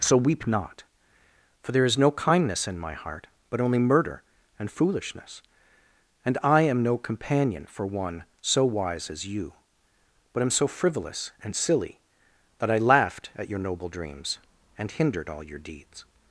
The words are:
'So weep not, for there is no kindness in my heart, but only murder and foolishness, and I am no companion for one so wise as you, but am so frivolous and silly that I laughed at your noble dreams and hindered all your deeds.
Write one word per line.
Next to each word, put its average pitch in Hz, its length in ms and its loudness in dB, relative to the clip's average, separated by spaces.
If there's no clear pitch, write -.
'So - 160 4
weep 139 300 2
not, 104 360 -2
for - 100 -8
there 127 140 4
is 120 120 2
no 139 140 6
kindness 156 560 2
in 92 100 -6
my 82 160 -8
heart, 78 340 -12
but - 120 -2
only 123 160 2
murder 123 460 2
and 104 140 -8
foolishness, - 720 -2
and 127 180 2
I 151 200 6
am 127 200 2
no 120 140 2
companion 120 680 -2
for - 200 -6
one 95 400 -6
so - 240 2
wise 95 440 -2
as 78 180 -10
you, 101 260 -6
but 120 80 -2
am 127 80 2
so 143 180 2
frivolous 135 640 -4
and 104 120 -8
silly 123 440 0
that 110 120 0
I 110 60 4
laughed 113 580 4
at 104 140 -8
your 101 100 -4
noble 90 300 -6
dreams 78 500 -8
and 107 140 -6
hindered 101 380 -2
all 78 140 -10
your 73 160 -12
deeds. 76 460 -18